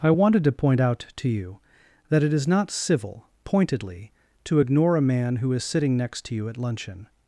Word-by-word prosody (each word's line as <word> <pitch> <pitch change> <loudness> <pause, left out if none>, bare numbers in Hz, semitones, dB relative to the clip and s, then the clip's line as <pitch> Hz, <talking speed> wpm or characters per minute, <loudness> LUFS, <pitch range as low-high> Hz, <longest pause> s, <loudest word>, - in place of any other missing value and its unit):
'I 160 - +6
wanted 200 +3 +5
to 145 - +4
point 135 -3 +2
out 120 -2 0
to 135 - -3
you 100 -4 -5 0.5
that 155 -1 +3
it 150 - +1
is 150 -1 0
not 195 +3 +2
civil - - -2 0.2
pointedly 110 - -2 0.3
to 155 -3 +2
ignore 150 +5 +4
a 160 - +2
man 125 -2 +1
who 130 +2 -2
is 125 - -2
sitting 145 -6 0
next 125 0 -5
to 120 - -7
you 110 0 -5
at 115 - -12
luncheon.' 110 -4 -8
130 Hz, 205 wpm, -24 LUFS, 115-155 Hz, 0.5 s, I